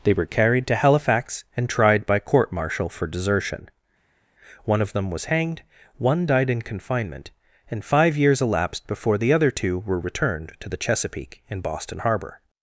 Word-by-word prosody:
They 105 - +5
were - - -1
carried 115 +3 +2
to 125 -2 +1
Halifax 140 -2 +3
and 120 0 -2
tried 105 -3 +4
by 100 - +4
court - - +2
martial - - -4
for - - -6
desertion: 95 +2 -3 1.0
one 105 0 +1
of 105 -1 -2
them 95 -2 -2
was 80 - -6
hanged; 165 0 -1 0.4
one 145 +8 +1
died 130 -3 +2
in 120 -2 0
confinement, 105 - -6 0.4
and 110 -4 -7
five 155 +5 +4
years 140 -2 +4
elapsed 110 -5 -1
before 110 -3 -1
the 115 +7 +3
other 155 -4 +4
two 95 -5 -3
were 95 0 -3
returned 80 -2 -3
to - - -11
the - - -6
Chesapeake - - -3
in 100 - -7
Boston - - -7
harbor. - - -2
115 Hz, 175 wpm, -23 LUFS, 100-135 Hz, 1.0 s, They